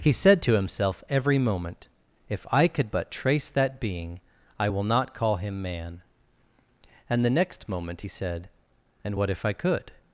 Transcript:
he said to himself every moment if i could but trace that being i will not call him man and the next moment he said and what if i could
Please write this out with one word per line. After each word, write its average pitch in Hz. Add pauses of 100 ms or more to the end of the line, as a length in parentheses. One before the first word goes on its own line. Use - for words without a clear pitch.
he 151
said 190
to 120
himself 98
every 139
moment 95 (420)
if -
i 147
could 127
but 90
trace 143
that 135
being 87 (400)
i 104
will 101
not 117
call 107
him 98
man 87 (1080)
and 120
the 120
next 160
moment 87
he -
said 87 (540)
and 101
what 98
if 95
i 107
could - (220)